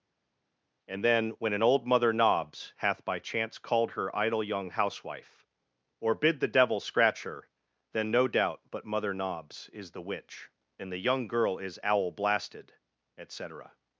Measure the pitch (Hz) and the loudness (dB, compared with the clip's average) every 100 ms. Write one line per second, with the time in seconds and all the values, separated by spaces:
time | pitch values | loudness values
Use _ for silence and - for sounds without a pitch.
0 | _ _ _ _ _ _ _ _ - 98 | _ _ _ _ _ _ _ _ -10 -2
1 | 117 117 110 107 110 104 117 135 120 123 | 2 4 2 -2 -2 4 4 4 4 4
2 | 117 113 113 90 78 - - _ 104 95 | 4 4 4 4 0 -12 -18 _ -2 -2
3 | - 92 - 113 113 - - 117 113 - | -4 -6 -6 -6 -6 -10 -2 0 0 -2
4 | 95 - 110 113 104 98 92 110 101 - | -4 -2 0 0 -2 -4 -4 -2 -2 -2
5 | 82 69 - _ _ _ _ _ _ _ | -12 -12 -14 _ _ _ _ _ _ _
6 | 113 104 156 147 127 131 123 107 - - | -2 2 2 2 2 4 4 2 0 4
7 | 113 - 95 73 - _ _ _ _ 113 | 4 2 -10 -12 -16 _ _ _ _ -4
8 | 110 117 127 110 95 78 _ 104 - 107 | 2 2 2 2 0 -2 _ -10 -4 -2
9 | 104 95 95 85 76 - - 107 92 98 | -2 -2 -4 -6 -10 -18 -16 -14 -12 -10
10 | 87 90 _ - - _ _ - 95 92 | -8 -8 _ -18 -20 _ _ -14 -8 -4
11 | 123 131 110 117 110 90 95 90 101 104 | 0 0 0 0 0 0 -6 -6 2 2
12 | 90 82 101 104 - 76 - _ _ _ | 2 0 2 2 -2 -14 -18 _ _ _
13 | _ - 85 - 87 76 65 _ _ | _ -18 -16 -10 -10 -10 -16 _ _